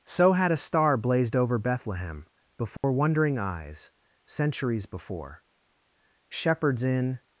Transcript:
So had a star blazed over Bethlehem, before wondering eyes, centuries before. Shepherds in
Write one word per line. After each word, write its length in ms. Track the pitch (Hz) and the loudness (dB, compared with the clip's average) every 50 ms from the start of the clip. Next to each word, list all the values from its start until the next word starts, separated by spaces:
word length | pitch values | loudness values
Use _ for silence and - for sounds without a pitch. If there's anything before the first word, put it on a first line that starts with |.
| _ | _
So 300 | - - - 175 185 185 | -6 2 4 6 6 6
had 180 | 185 185 175 | 4 2 2
a 60 | 165 | 2
star 400 | 151 - - - 165 156 151 139 | 0 -2 0 2 2 4 4 4
blazed 380 | 117 107 123 123 127 127 113 107 | 2 2 2 2 2 2 2 2
over 220 | 127 123 117 123 | 0 2 2 0
Bethlehem, 680 | 113 107 123 123 117 - 110 95 90 92 85 78 76 73 _ _ _ _ _ _ | 0 0 -2 -2 -2 -4 -6 -6 -6 -6 -8 -8 -10 -14 _ _ _ _ _ _
before 340 | - 120 - - - - 139 | -8 -8 -8 -6 -2 -2 0
wondering 460 | 131 131 147 156 160 156 156 147 139 | 2 2 2 2 2 2 2 2 0
eyes, 540 | 120 101 95 90 82 78 73 76 76 - - _ _ _ _ _ _ _ - - - 147 151 139 | -2 -2 -4 -4 -6 -10 -12 -12 -14 -14 -16 _ _ _ _ _ _ _ -8 -4 -2 -2 -2 -2
centuries 320 | - 135 123 117 107 95 | -2 -2 -2 -2 -2 -4
before. 580 | - - 90 - - 98 85 69 69 73 - _ _ _ _ _ _ _ _ _ _ _ _ _ _ _ _ _ _ | -8 -12 -12 -10 -8 -10 -10 -10 -12 -16 -20 _ _ _ _ _ _ _ _ _ _ _ _ _ _ _ _ _ _
Shepherds 540 | - - - 160 160 - - 147 131 113 127 | -10 -2 0 0 0 2 2 0 2 2 0
in 380 | 131 131 127 127 127 131 123 _ _ _ _ | 0 2 2 0 -2 -4 -6 _ _ _ _